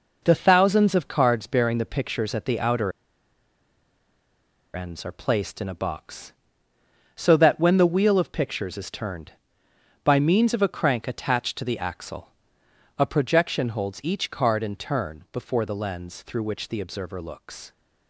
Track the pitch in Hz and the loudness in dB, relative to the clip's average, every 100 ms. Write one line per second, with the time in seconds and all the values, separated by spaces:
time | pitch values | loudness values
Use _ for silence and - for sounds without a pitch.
0 | _ _ - 160 - 185 196 208 208 185 | _ _ 2 4 6 6 6 4 4 2
1 | - - 123 117 - 127 117 117 113 - | 0 2 2 2 0 0 2 0 -2 -4
2 | - - 107 110 - 117 117 120 101 - | -4 -4 -4 -4 -4 -2 -2 0 -2 -6
3 | _ _ _ _ _ _ _ _ _ _ | _ _ _ _ _ _ _ _ _ _
4 | _ _ _ _ _ _ _ 87 90 82 | _ _ _ _ _ _ _ -10 -8 -10
5 | 95 - - 110 95 - 98 90 87 78 | -12 -6 0 0 -2 -6 -8 -4 -4 -4
6 | - - - _ _ _ _ _ _ _ | -12 -18 -18 _ _ _ _ _ _ _
7 | _ - - 156 156 - 170 185 175 180 | _ -4 2 6 6 6 2 4 4 4
8 | 208 196 - - 143 - 95 98 - - | 2 2 0 -4 -4 -4 -6 -8 -12 -8
9 | 107 87 80 _ _ _ _ _ _ _ | -8 -8 -12 _ _ _ _ _ _ _
10 | - 143 151 196 233 214 196 - 156 120 | 2 4 4 4 4 2 -2 0 0 0
11 | - - - 123 - - 120 117 90 - | -4 -8 -2 -2 -2 -6 -4 -4 -4 -8
12 | - 76 - _ _ _ _ _ _ - | -12 -12 -14 _ _ _ _ _ _ -2
13 | 143 151 131 165 170 - 123 107 98 - | 0 0 2 2 2 -4 -4 -2 -6 -4
14 | 151 190 - - 120 107 107 101 - 139 | -6 -4 -6 0 0 0 -2 -8 -4 -4
15 | 85 78 - 123 - 123 107 101 104 87 | -4 -10 -10 -10 -4 -2 -2 -4 -4 -6
16 | 87 - - 120 107 104 - 107 90 - | -10 -14 -8 -6 -4 -6 -6 -6 -6 -8
17 | 90 92 82 69 - - - _ _ _ | -8 -8 -10 -12 -16 -18 -18 _ _ _